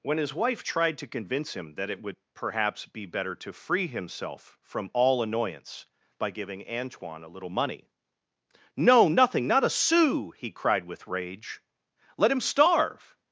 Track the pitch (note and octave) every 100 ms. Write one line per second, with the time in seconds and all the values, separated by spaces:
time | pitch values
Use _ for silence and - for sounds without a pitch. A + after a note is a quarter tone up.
0 | D3+ D#3 C#3+ C#3+ A#3+ A#3+ - E3+ E3 D3+
1 | C3 A#2+ F#2 C3+ D#3 G2 D#2 D2+ G2 F#2+
2 | G#2 F#2 _ - A2+ A2 G#2 - - A#2
3 | G2 G2+ F#2 F2 G2+ - - F#3 F3 A#2+
4 | F#2 - F2 C#2+ - _ _ A#2 G2 B2
5 | B2+ B2+ A2+ A2+ G#2+ D2+ - - - _
6 | _ _ G#2 G2 G2 F#2+ G2 A#2 B2+ -
7 | E2+ D#2+ D#2+ F#2 F2+ G2+ C3+ D#2 _ _
8 | _ _ _ _ _ _ _ - F#3+ B3+
9 | F3+ F#3 B3+ D3 B2 B3 A3 - - E4+
10 | D#4 D3+ F#2 - A2+ - B2 G2+ F2 E2+
11 | - F#2 F2+ F#2+ - - _ _ _ _
12 | _ - G#3+ C4 - - D#4+ D#4+ F#2 -
13 | - _ _